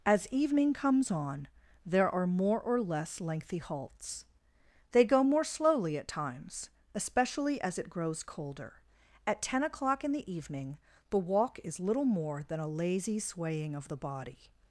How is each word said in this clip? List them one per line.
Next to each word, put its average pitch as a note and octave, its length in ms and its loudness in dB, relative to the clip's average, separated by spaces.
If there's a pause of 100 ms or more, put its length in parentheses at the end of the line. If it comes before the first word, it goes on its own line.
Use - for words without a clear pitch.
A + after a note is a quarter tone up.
As G#3 280 4
evening C#4+ 420 4
comes C4+ 380 2
on, C#3+ 360 -4 (380)
there F#3 240 4
are F3+ 160 0
more F#3+ 340 2
or A#3+ 220 0
less E3 400 -4
lengthy D#3+ 380 -4
halts; - 680 -10 (680)
they B3 100 10
go C4 200 6
more C#4+ 200 4
slowly C4+ 520 2
at C#3+ 120 -6
times, D3+ 640 -8 (240)
especially C#4 680 0
as F3+ 160 -4
it - 100 -6
grows E3 360 -4
colder. C#3+ 580 -12 (460)
At G#3+ 160 -2
ten C4 180 0
o'clock C4+ 420 -2
in D4 80 -2
the C#4+ 140 -4
evening C#3+ 540 -8 (320)
the G3+ 80 2
walk G3 440 0
is E3+ 160 -8
little A3 260 0
more D#3 360 0
than D#3 180 -6
a D#3 80 -4
lazy F3+ 520 -2
swaying D#3+ 560 -4
of C#3+ 140 -10
the D3+ 80 -6
body. C3+ 520 -10 (200)